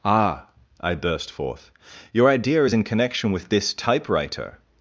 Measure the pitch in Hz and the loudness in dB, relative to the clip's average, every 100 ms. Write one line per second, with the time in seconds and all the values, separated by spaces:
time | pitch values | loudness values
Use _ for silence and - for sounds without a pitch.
0 | 101 107 101 71 - _ _ _ 87 85 | 4 2 2 -2 -12 _ _ _ -4 -2
1 | 87 80 - - 67 - - _ - - | -2 -4 -6 -8 -8 -8 -16 _ -20 -20
2 | - 113 127 131 117 160 135 110 104 110 | -4 4 4 4 0 2 2 2 0 0
3 | 123 - 110 92 - 104 - - - 123 | -2 -2 -2 -2 0 0 0 -4 -2 -2
4 | - 82 73 - 50 - _ _ | 0 -2 -2 -8 -10 -14 _ _